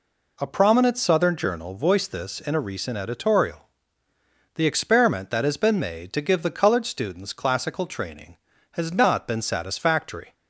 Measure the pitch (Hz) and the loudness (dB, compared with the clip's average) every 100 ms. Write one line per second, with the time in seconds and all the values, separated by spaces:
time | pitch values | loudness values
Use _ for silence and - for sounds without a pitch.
0 | _ _ _ - 143 - 202 233 247 247 | _ _ _ -8 -8 4 6 6 4 0
1 | - 160 175 170 104 85 85 98 151 196 | 2 4 4 2 -2 -4 -8 -2 2 2
2 | - 90 92 - - 156 107 95 - 110 | 0 -8 -8 -8 -4 -2 -2 -6 -6 -4
3 | 98 120 220 208 98 78 _ _ _ _ | -6 -2 2 2 2 -4 _ _ _ _
4 | _ _ _ _ _ - 160 - - 226 | _ _ _ _ _ -2 0 0 2 4
5 | 233 98 98 113 139 139 220 208 98 82 | 4 0 -2 -2 0 2 0 2 -2 -6
6 | 87 151 147 185 165 - 208 240 226 - | -6 -4 0 0 -2 2 4 4 -2 -6
7 | 107 87 98 - 131 127 - - 175 - | -6 -6 -12 -4 -2 0 -2 -6 -6 -6
8 | 90 78 - - _ _ _ - 165 185 | -8 -8 -20 -20 _ _ _ -8 -4 2
9 | 226 113 - 113 - 87 87 - 165 160 | 2 2 -2 -4 -2 -4 -4 -2 0 0
10 | - 85 - _ | -4 -14 -14 _